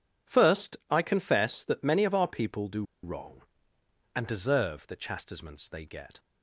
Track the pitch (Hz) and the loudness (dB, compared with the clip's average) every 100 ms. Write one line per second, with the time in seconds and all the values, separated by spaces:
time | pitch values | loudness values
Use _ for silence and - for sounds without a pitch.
0 | _ _ _ 254 170 196 - - _ 156 | _ _ _ 6 6 6 -2 -10 _ 0
1 | 165 196 - 113 110 - - - 135 175 | 2 0 2 2 2 -2 -4 -2 2 2
2 | 208 190 180 - 110 104 101 107 101 _ | 2 2 0 0 -4 -2 -4 -4 -6 _
3 | 85 76 65 60 _ _ _ _ _ _ | -10 -10 -12 -20 _ _ _ _ _ _
4 | _ 123 113 107 104 139 95 76 - 92 | _ -6 -4 -4 0 2 0 -6 -12 -12
5 | - 92 - - 80 73 - 80 78 78 | -8 -8 -8 -12 -12 -12 -10 -10 -10 -12
6 | 69 - _ _ | -12 -18 _ _